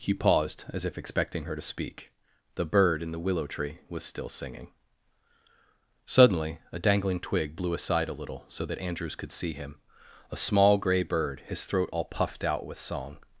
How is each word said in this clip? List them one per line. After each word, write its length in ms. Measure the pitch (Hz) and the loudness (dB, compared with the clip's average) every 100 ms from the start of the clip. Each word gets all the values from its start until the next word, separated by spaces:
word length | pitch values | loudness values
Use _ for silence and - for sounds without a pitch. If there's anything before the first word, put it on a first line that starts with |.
He 140 | - | -2
paused 500 | 98 101 82 78 - - | 2 4 4 2 -6 -6
as 100 | 92 | -4
if 140 | 90 85 | -4 -4
expecting 460 | - - 85 82 | -4 -2 -2 -4
her 120 | 80 | -6
to 60 | 76 | -4
speak. 500 | - - 73 - - _ _ _ _ | -4 -4 -8 -8 -20 _ _ _ _
The 100 | - | -6
bird 380 | 82 101 92 78 | 2 4 4 2
in 80 | 82 | -4
the 80 | 82 | -4
willow 260 | 90 87 | -2 -2
tree 320 | 71 - 73 76 _ | -4 -4 -6 -6 _
was 160 | 82 | -4
still 260 | - - 65 | -4 -4 -4
singing. 400 | - 67 58 - _ _ _ _ _ _ _ _ _ _ _ _ _ - | -4 -6 -10 -16 _ _ _ _ _ _ _ _ _ _ _ _ _ 2
Suddenly 500 | - 127 85 78 78 - | 6 8 6 -4 -8 -10
a 80 | 82 | 0
dangling 400 | 104 101 98 90 | 2 2 0 -2
twig 360 | - 92 78 | -2 -2 -2
blew 200 | 80 90 | -4 -2
aside 340 | 85 - 85 80 | 0 2 0 -2
a 40 | |
little 300 | 73 76 67 - | -6 -8 -10 -6
so 180 | - | -6
that 140 | 80 82 | -4 -4
Andrews 340 | 92 87 82 | -4 -4 -6
could 180 | - 87 | -8 -4
see 220 | - 85 | -2 -2
him 220 | 76 71 73 _ _ - - - | -4 -10 -12 _ _ -20 -20 -8
a 60 | - | 2
small 420 | - 101 101 104 | 4 8 8 6
grey 240 | 98 92 | 4 0
bird, 400 | 85 82 76 67 | 2 0 -2 -6
his 200 | - - | -6 -6
throat 220 | - 95 92 | 0 0 0
all 140 | 85 | -2
puffed 380 | 82 - 92 - | -4 -2 -2 0
out 220 | 80 76 | -2 -2
with 140 | 73 - | -6 -4
song. 380 | - 80 67 73 - - | -4 -4 -8 -14 -20 -20